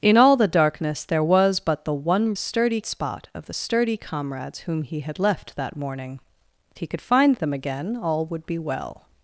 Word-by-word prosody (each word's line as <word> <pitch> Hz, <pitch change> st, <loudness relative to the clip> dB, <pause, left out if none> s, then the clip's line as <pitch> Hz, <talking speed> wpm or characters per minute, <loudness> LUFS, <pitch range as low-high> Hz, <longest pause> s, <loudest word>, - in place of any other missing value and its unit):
In 210 Hz, +1 st, +7 dB
all 265 Hz, +3 st, +10 dB
the 230 Hz, -5 st, +4 dB
darkness 155 Hz, -3 st, +1 dB
there 160 Hz, -4 st, 0 dB
was 190 Hz, +3 st, +5 dB
but 155 Hz, -2 st, -2 dB
the 150 Hz, -, -1 dB
one 180 Hz, +10 st, +1 dB
sturdy 230 Hz, +2 st, 0 dB
spot -, -, -5 dB
of -, -, -12 dB
the -, -, -11 dB
sturdy 230 Hz, -2 st, 0 dB
comrades 140 Hz, -6 st, -7 dB
whom 160 Hz, -2 st, -4 dB
he 150 Hz, +1 st, -6 dB
had 150 Hz, +3 st, -8 dB
left 205 Hz, -2 st, -1 dB
that 135 Hz, 0 st, -6 dB
morning; 135 Hz, -2 st, -7 dB, 0.6 s
he -, -, -7 dB
could -, -, -7 dB
find 265 Hz, +2 st, +5 dB
them 155 Hz, -8 st, -3 dB
again 140 Hz, -, -5 dB
all 160 Hz, -7 st, -2 dB
would 165 Hz, 0 st, -8 dB
be 170 Hz, -1 st, -4 dB
well. 160 Hz, -2 st, -7 dB
165 Hz, 195 wpm, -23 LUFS, 150-215 Hz, 0.6 s, all